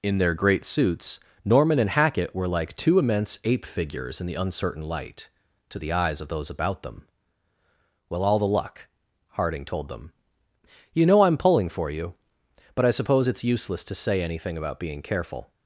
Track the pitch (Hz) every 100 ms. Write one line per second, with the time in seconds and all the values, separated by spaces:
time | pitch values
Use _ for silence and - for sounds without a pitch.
0 | 101 98 90 82 98 98 - - 110 82
1 | - - _ _ 101 123 156 147 104 147
2 | 156 - 87 92 92 85 80 - - 185
3 | 131 104 104 - 110 123 - - 80 65
4 | 64 - 87 76 95 - 92 78 78 80
5 | - - - _ _ _ _ 92 76 87
6 | 87 78 87 80 - 82 85 95 64 53
7 | - _ _ _ _ _ _ _ _ _
8 | _ 85 98 107 101 101 98 - - _
9 | _ _ _ - 85 76 69 78 71 60
10 | 65 _ _ _ _ _ _ - _ 160
11 | 165 208 190 156 185 156 87 - 76 76
12 | 82 - _ _ _ _ _ - 123 117
13 | 117 135 127 - 120 120 - 87 - 98
14 | - 98 85 82 92 82 76 - 82 73
15 | - 98 82 64 - _